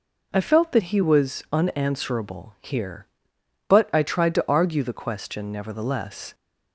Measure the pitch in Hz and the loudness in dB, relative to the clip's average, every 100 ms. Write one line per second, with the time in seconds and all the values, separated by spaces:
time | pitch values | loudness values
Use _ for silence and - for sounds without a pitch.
0 | _ _ _ 190 - 311 339 226 175 208 | _ _ _ -2 4 4 4 0 2 0
1 | 160 151 135 - - 151 175 147 139 139 | 4 4 4 -6 -2 0 0 0 -2 -2
2 | - 120 104 92 95 _ - 131 95 90 | -4 -4 -4 -12 -14 _ -6 -4 -4 -10
3 | - _ _ _ _ _ _ 208 208 160 | -18 _ _ _ _ _ _ 4 6 0
4 | 147 - 170 170 - 147 180 156 123 - | 0 0 0 0 0 0 2 -2 -4 -6
5 | - 104 - 107 104 104 101 107 117 131 | -8 -8 -8 -8 -6 -8 -8 -6 -4 -4
6 | 101 - - - _ _ _ | -6 -12 -16 -18 _ _ _